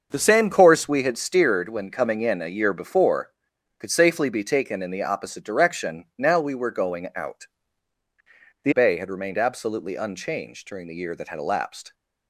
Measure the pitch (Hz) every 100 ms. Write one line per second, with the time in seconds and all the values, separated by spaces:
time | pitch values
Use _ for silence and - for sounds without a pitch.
0 | _ 143 - 220 214 180 180 156 - 143
1 | 131 117 - 185 151 95 90 113 98 -
2 | 117 110 117 92 82 98 107 87 85 190
3 | 147 71 - _ _ _ _ _ 107 -
4 | 170 165 139 107 101 143 123 98 90 95
5 | 95 101 - - 82 113 170 - 87 80
6 | - - 139 175 143 131 120 - 92 87
7 | 90 92 73 - - _ _ _ _ _
8 | _ _ _ _ - _ 139 143 117 85
9 | 92 95 98 95 123 - 113 107 82 78
10 | 107 90 - 151 62 - - 98 85 85
11 | 87 82 80 80 76 98 - - - _
12 | _ _